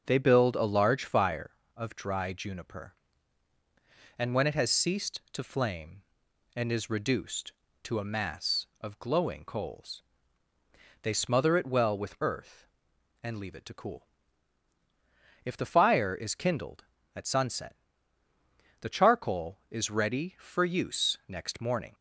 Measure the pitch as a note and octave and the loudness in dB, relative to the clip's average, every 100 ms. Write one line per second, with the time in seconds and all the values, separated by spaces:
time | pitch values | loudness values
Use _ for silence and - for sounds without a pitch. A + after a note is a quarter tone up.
0 | - C3 C3+ B2 B2 B2 A2 G2+ G#2 C3+ | 2 4 8 8 8 4 2 4 4 4
1 | - A#2 F#2+ D#2 - _ _ - A2+ - | 2 2 2 0 -10 _ _ -10 -10 -6
2 | G2+ F#2+ F#2 F#2 G#2 F#2 - F#2 - _ | -4 -2 -2 -6 -8 -10 -10 -14 -14 _
3 | _ _ _ _ _ _ _ _ _ - | _ _ _ _ _ _ _ _ _ -20
4 | - - B2 B2+ D3 D3 A#2+ - E3+ G3 | -20 -6 0 2 2 2 2 2 2 0
5 | - - _ - - C3+ A#2+ F2 D#2+ G2 | -6 -10 _ -10 -6 -2 -2 -2 -12 -18
6 | _ _ _ _ _ A#2+ A#2 A#2 - G#2+ | _ _ _ _ _ -4 0 0 0 -2
7 | G#2 A#2+ - - - _ _ _ - A2+ | 0 -2 -2 -10 -10 _ _ _ -4 -4
8 | G2+ A2 G2 D2+ - - - _ G#2+ G#2+ | -2 -4 -4 -6 -4 -4 -6 _ -12 -10
9 | A#2 D#3 D#3 D2+ - A2+ E2 G1+ - - | -2 0 0 -6 -6 -6 -6 -8 -16 -18
10 | _ _ _ _ _ _ _ _ - _ | _ _ _ _ _ _ _ _ -20 _
11 | A2 G#2+ - B2 D#3 E3+ E3+ B2+ A2+ G2+ | -4 -2 2 2 4 2 2 2 2 0
12 | G2+ - D3 D#2+ - - _ _ _ _ | -6 -4 -4 -4 -12 -20 _ _ _ _
13 | _ _ A#2 A2 F#2+ D2+ - - A2 C#2+ | _ _ -10 -8 -10 -12 -16 -10 -10 -10
14 | _ _ _ _ _ _ _ _ _ _ | _ _ _ _ _ _ _ _ _ _
15 | _ _ _ _ B2+ - B2 E3+ G#3 F3+ | _ _ _ _ -10 -6 2 4 6 4
16 | G2 F#2+ G#2+ - F#3 D3+ C#2 - _ _ | 2 -2 -6 -2 -2 -2 -6 -14 _ _
17 | _ F#2 - C3+ B2+ - - - _ _ | _ -12 -2 -2 -2 -6 -10 -16 _ _
18 | _ _ _ _ _ _ _ _ A2+ - | _ _ _ _ _ _ _ _ -8 4
19 | G3+ A#3 - F2+ E2 - _ A2+ G#2+ G#2+ | 6 6 0 -2 -4 -10 _ -6 -2 0
20 | G#2+ B2+ F3 - - - F3+ F3 G#2 - | 0 0 -6 -12 -6 0 2 0 -2 -2
21 | - - - F2+ - - A#2 A#2+ G#2+ - | -2 -2 -8 -8 -8 -6 -2 -2 -4 -14